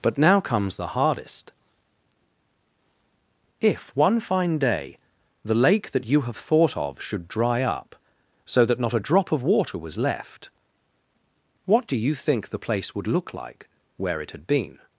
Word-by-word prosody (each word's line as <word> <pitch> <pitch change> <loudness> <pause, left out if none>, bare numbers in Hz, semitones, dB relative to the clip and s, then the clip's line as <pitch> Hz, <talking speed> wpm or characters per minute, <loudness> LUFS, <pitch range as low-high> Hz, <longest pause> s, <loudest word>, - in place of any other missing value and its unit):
But - - 0
now 175 +7 +7
comes 105 - -2
the - - -6
hardest. - - -2 2.1
If, - - 0
one 180 +11 +4
fine 180 -6 0
day, 120 - -1 0.5
the 110 +1 +1
lake 185 - +4
that 130 -3 -2
you 145 +4 +4
have 120 -4 -7
thought 160 +2 +3
of 70 -3 -5
should 85 - -6
dry 120 +5 0
up 130 - -3 0.5
so 125 -2 +4
that 120 +1 0
not 120 -1 -1
a 115 - +2
drop 170 - +2
of 145 -5 0
water 200 +4 +1
was 80 -2 -9
left, - - -4 1.2
what 230 +5 +4
do 135 - -2
you 130 +7 0
think 130 -5 -1
the - - -5
place - - -4
would - - -5
look - - -2
like - - -12 0.3
where 90 -4 -3
it 75 - -9
had 80 +1 -16
been 140 -8 -1
130 Hz, 165 wpm, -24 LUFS, 110-160 Hz, 2.1 s, now